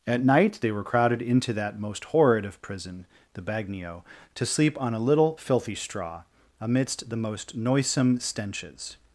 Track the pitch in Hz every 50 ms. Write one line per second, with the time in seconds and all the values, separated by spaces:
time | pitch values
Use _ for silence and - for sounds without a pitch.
0 | _ - 120 123 131 127 135 151 196 220 - - - 110 107 104 98 - - 120
1 | 120 120 120 117 90 120 127 127 - - 110 104 104 104 104 104 104 104 101 -
2 | - - - 160 156 127 113 107 98 101 - _ - - 101 92 85 92 90 92
3 | 92 _ _ _ _ _ _ 107 90 90 107 110 107 95 101 95 90 85 85 87
4 | - - - - - _ _ - 127 - - - 151 151 147 - 135 120 113 110
5 | 113 127 147 156 156 160 156 - - - 131 120 - 117 98 - - - - 101
6 | 87 82 82 82 82 _ _ _ _ _ _ _ 113 113 120 131 131 123 - -
7 | - 117 117 113 113 107 107 101 - - - 113 110 123 131 139 131 - - 147
8 | 127 127 123 123 - - - - 104 101 95 - - 80 67 - - - - _
9 | _ _